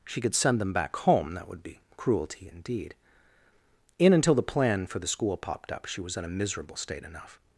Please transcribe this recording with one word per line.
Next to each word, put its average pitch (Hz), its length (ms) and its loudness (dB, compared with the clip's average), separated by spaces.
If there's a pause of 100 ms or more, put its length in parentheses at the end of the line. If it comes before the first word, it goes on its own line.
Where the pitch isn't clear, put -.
She - 160 -6
could 113 140 0
send 127 240 4
them 95 140 -2
back 85 240 -2
home, 87 360 2
that 87 140 -10
would 92 160 -14
be - 160 -14 (180)
cruelty 92 540 -2
indeed; 87 440 -10 (1000)
in 185 160 8
until 160 220 6
the 120 80 4
plan 107 440 2
for - 120 -6
the 87 80 -6
school 98 300 -2
popped - 340 -8
up - 140 -8
she - 160 -8
was 90 160 -8
in 87 80 -6
a 82 40 -8
miserable 90 480 -4
state - 260 -8
enough. - 360 -18 (200)